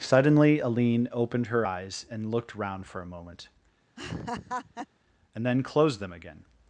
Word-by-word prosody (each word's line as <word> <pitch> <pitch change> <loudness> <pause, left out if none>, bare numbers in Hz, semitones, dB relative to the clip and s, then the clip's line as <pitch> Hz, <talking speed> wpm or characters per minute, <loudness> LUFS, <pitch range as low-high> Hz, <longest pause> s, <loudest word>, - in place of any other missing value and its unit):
Suddenly 150 +3 +6
Aline 120 0 +1
opened 120 0 -1
her 115 0 +1
eyes 95 -2 -5
and 110 -2 -8
looked 115 -1 -4
round 95 -2 -7
for 95 - -11
a 90 0 -14
moment, 85 0 -17 1.9
and 110 +2 -6
then 125 +2 +2
closed 150 -5 +2
them 95 -3 -10
again. 85 - -19
115 Hz, 145 wpm, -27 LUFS, 95-125 Hz, 1.9 s, Suddenly